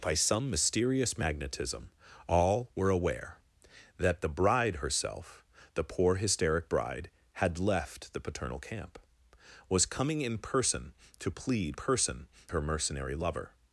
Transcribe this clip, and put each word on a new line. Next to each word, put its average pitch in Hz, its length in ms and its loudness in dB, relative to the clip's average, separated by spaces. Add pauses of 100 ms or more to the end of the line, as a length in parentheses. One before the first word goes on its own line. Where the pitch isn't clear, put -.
By 80 140 0
some 113 340 2
mysterious 120 640 0
magnetism 69 760 -4 (360)
all 95 460 4
were 95 160 2
aware 90 500 0 (580)
that 90 240 2
the 80 80 -2
BRIDE 101 480 2
herself - 680 -4 (300)
the - 80 0
poor 90 320 4
hysteric 90 520 2
bride 64 420 -2 (240)
had 87 240 0
left 92 540 -2
the - 80 -8
paternal 64 400 -8
camp, - 400 -12 (680)
was 92 160 6
coming 151 340 0
in 117 180 -2
person 98 560 0 (260)
to - 120 -2
plead 104 460 -2
person 67 560 -2 (240)
her 80 100 0
mercenary 73 540 -2
lover. 82 400 -4 (180)